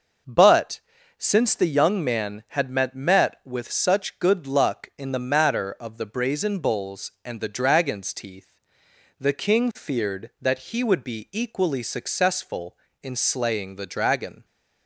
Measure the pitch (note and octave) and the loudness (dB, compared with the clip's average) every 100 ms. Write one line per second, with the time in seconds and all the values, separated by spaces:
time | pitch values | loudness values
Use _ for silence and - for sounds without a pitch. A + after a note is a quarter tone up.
0 | _ _ - B2 G3+ C3 - - _ _ | _ _ 0 8 8 8 2 -14 _ _
1 | _ _ - G#3 A#3+ - F3 C#3+ D#3+ G#3 | _ _ 0 2 2 0 0 4 4 2
2 | C#3 A#2 G#2 G#2 _ C#3+ C3 C3 C3 C3 | 0 0 -2 -8 _ -4 -2 -2 -2 -2
3 | C#3+ F#3+ C3 - C3 B2 A#2+ - - G3+ | 2 4 2 -2 -8 -8 -6 -2 0 0
4 | - _ F3 G3 C3+ C#3 A#2+ G2+ - - | -2 _ 0 0 0 2 2 -2 -16 -12
5 | C3+ C3 B2 D3 D3+ A#2 G2 - A#2 A2 | -6 -6 0 2 2 2 -4 -8 -12 -8
6 | G#2+ B2+ B2+ D3 G#3 G3 C3+ G#2+ G2 G2 | -6 -2 -2 0 -2 -2 0 0 -4 -10
7 | - _ B2 A2+ G#2+ G2+ C3 D#3+ D#3+ G#2 | -14 _ -12 -8 -8 -2 2 2 2 -6
8 | F#2 - G2 F#2 _ _ _ _ _ _ | -8 -12 -14 -16 _ _ _ _ _ _
9 | _ _ C3+ C#3+ - A3 B3 - - B2+ | _ _ -2 -2 0 2 2 -6 -4 -2
10 | G#2 G2 A2 _ C3 C3+ - A#3 B3 E3+ | -2 -6 -12 _ -2 -2 -4 -4 0 0
11 | A#2+ A2+ - G#3 A#3 - F3+ C3+ A#2 A#2+ | 0 -10 -8 -6 -6 0 0 0 -4 -8
12 | - - F#3 - - F#2+ F2 _ _ _ | -8 0 0 0 -8 -8 -8 _ _ _
13 | C3+ B2 - C3 A#2+ G#2+ F#2+ G2 G2 - | -10 -4 -4 -2 -2 -2 -6 -10 -8 -2
14 | A#2 C3+ G2 A2 _ _ _ _ | 0 0 -4 -14 _ _ _ _